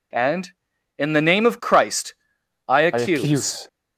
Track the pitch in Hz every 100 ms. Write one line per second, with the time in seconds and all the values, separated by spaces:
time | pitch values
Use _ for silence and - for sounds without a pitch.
0 | _ 120 127 175 180 _ _ _ _ -
1 | 143 151 156 196 233 - - 175 107 -
2 | - _ _ _ _ _ - 135 165 120
3 | 120 156 147 143 - - - _ _